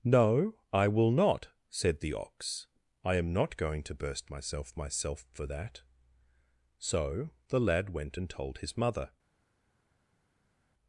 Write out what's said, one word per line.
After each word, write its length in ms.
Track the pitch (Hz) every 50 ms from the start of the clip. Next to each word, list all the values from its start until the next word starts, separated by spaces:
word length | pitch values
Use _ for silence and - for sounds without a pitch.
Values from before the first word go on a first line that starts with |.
| -
"No, 540 | 120 127 127 113 107 113 135 185 220 - _ _ _ -
I 140 | 98 101
will 240 | 104 104 110 113 117
not," 380 | 120 151 202 190 98 - - - _ _ _ _
said 300 | - - - 90 78 -
the 140 | - 78 65
ox; 560 | 50 - - _ _ - - - - - _ _ _ _ _ _ _ _
"I 140 | 92 92
am 160 | 90 85 85 85
not 240 | 98 139 170 -
going 260 | - 87 78 78 76 71
to 120 | - 73
burst 360 | - 73 71 69 - _ -
myself 460 | 71 69 - - - 71 71 - _
myself 500 | 80 73 69 - - - 73 71 - - _ _
for 120 | - 76
that." 360 | 71 73 71 92 113 - - _ _ _ _ _ _ _ _ _ _ _ _ _ _ _ _ _ _ _
So 540 | _ - - - 87 76 69 73 101 151 160 _ _ _
the 120 | _ - 131
lad 300 | 120 98 82 87 98 101
went 300 | 87 76 73 69 -
and 120 | 87 92 85
told 280 | - - 69 67 65
his 200 | - - 80 -
mother. 360 | - 117 120 107 - 67 - _ _ _ _ _ _ _ _ _ _ _ _ _ _ _ _ _ _ _ _ _ _ _ _ _ _ _ _ _ _ _ _ _ _ _